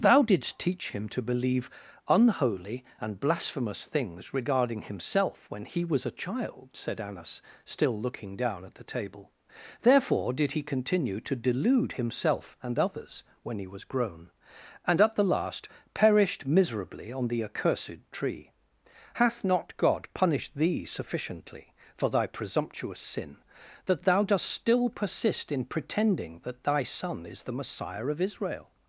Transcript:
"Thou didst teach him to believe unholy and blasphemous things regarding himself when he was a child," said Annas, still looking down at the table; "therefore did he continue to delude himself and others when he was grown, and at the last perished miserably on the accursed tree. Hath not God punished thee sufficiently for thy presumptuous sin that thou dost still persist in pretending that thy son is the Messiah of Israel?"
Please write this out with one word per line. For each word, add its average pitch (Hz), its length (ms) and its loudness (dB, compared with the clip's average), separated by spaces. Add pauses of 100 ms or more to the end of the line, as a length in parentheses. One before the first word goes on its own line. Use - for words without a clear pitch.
"Thou 254 220 8
didst 190 340 2
teach - 340 -2
him 107 180 -4
to - 120 -2
believe 123 480 0 (380)
unholy 127 760 4 (160)
and 107 200 -4
blasphemous 135 680 -2
things 95 480 -6
regarding 123 500 0
himself - 680 -4
when 104 120 -8
he 175 220 -4
was 156 220 0
a - 100 -8
child," 175 560 -8
said - 260 -6
Annas, 101 400 -10 (260)
still 123 360 -2
looking 104 340 -6
down 101 300 -4
at 95 100 -18
the - 80 -18
table; 104 480 -8 (520)
"therefore 147 500 4
did 139 200 0
he 147 100 -2
continue 127 580 0
to - 140 -2
delude 127 560 2
himself - 680 -2
and 123 180 -2
others - 440 -4 (180)
when 117 180 -4
he 95 60 -6
was 95 180 -12
grown, 90 460 -4 (560)
and 175 160 4
at 220 140 4
the 208 80 4
last 95 440 0 (240)
perished 208 540 4
miserably 113 680 2
on 127 160 -2
the 113 160 0
accursed - 680 -4
tree. - 420 -6 (640)
Hath - 280 2
not 185 320 0
God 107 380 2
punished 165 400 0
thee 143 320 0
sufficiently - 880 -8 (200)
for 131 140 0
thy 113 180 2
presumptuous 110 720 -4
sin 73 420 -10 (420)
that 180 200 0
thou 190 200 4
dost 190 220 2
still 240 420 2
persist - 640 -2
in 131 140 -2
pretending 143 800 0
that - 180 -10
thy 147 200 2
son 123 420 -6
is 98 160 -12
the 127 180 -6
Messiah 101 460 -6
of 151 160 -2
Israel?" 175 500 -4 (160)